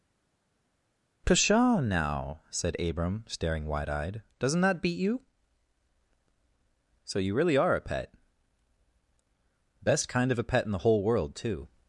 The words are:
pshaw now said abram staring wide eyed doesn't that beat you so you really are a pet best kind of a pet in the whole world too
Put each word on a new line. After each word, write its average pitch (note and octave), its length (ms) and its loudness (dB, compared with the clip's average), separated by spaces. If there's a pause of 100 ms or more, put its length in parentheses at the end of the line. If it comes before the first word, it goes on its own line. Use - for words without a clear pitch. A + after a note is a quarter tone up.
(1300)
pshaw A3 540 4
now D2 600 -2 (100)
said - 280 -2
abram E2+ 480 -2
staring D#2+ 380 -4
wide D2 240 -4
eyed D2+ 320 -6 (180)
doesn't D3+ 220 0
that F#3+ 220 0
beat E3+ 160 -2
you G#3 240 -2 (1800)
so - 140 -8
you G2 160 0
really D3 240 2
are D3+ 180 2
a D#2+ 60 -2
pet - 320 -6 (1700)
best C3+ 260 0
kind B2+ 240 0
of A#2 60 2
a A#2+ 60 -2
pet - 240 0
in G#2+ 40 -4
the G2 140 -2
whole A2 180 4
world G2 320 0
too F2 320 -4 (220)